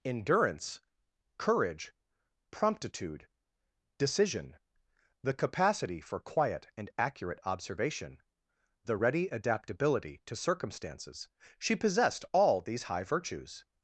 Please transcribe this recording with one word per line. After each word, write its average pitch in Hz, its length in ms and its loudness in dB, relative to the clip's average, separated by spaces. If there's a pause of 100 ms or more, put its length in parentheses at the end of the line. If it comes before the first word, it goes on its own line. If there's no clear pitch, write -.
Endurance, 123 760 0 (560)
courage, - 560 0 (560)
promptitude, 107 760 -2 (720)
decision, 139 580 2 (640)
the 131 120 -2
capacity 135 680 0
for 95 180 -6
quiet 120 460 0 (100)
and 107 220 -10
accurate 117 480 -2
observation, 92 720 -4 (680)
the 110 140 0
ready 131 320 2
adaptability 110 1000 0
to 117 120 -8
circumstances - 920 -6 (300)
she - 180 0
possessed 196 560 2
all 170 300 6
these 113 220 -4
high 90 200 -2
virtues. 95 640 -6 (180)